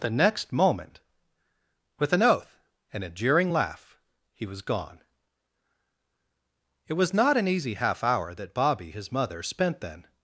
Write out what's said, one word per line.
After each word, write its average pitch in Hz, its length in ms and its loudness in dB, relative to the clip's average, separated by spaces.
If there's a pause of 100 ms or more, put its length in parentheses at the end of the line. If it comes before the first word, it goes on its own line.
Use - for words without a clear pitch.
The 120 80 -2
next 160 420 2
moment 120 480 0 (1000)
with 147 120 0
an 185 120 4
oath 226 340 2 (340)
and 98 120 -6
a 90 80 -8
jeering 143 420 2
laugh 107 460 -4 (340)
he - 140 -8
was 95 160 -10
gone. 82 420 -6 (1800)
It 160 60 -4
was 180 180 2
not 254 240 4
an 196 120 2
easy 156 260 -2
half 104 280 -2
hour 98 320 0
that 95 200 -12
Bobby 110 380 0
his 98 200 -10
mother 113 300 -4
spent 180 400 -2
then. 82 260 -12 (160)